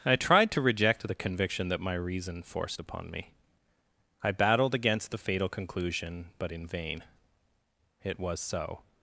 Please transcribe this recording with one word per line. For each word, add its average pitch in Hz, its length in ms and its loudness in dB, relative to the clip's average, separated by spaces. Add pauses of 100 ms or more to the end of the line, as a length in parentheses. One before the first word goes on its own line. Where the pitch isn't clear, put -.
I 131 120 6
tried 202 360 6
to 151 100 2
reject 110 460 4
the 95 60 -4
conviction 92 540 -2
that 90 120 0
my 92 140 -2
reason 87 480 -4
forced - 400 -6
upon 85 320 -10
me. - 220 -12 (920)
I 104 80 2
battled 113 420 4
against 117 380 0
the - 60 -6
fatal 95 320 -2
conclusion 87 800 -6 (100)
but 87 120 -6
in 82 140 -10
vain. 82 380 -8 (960)
It 95 180 -6
was 87 200 -4
so. 82 440 -8 (200)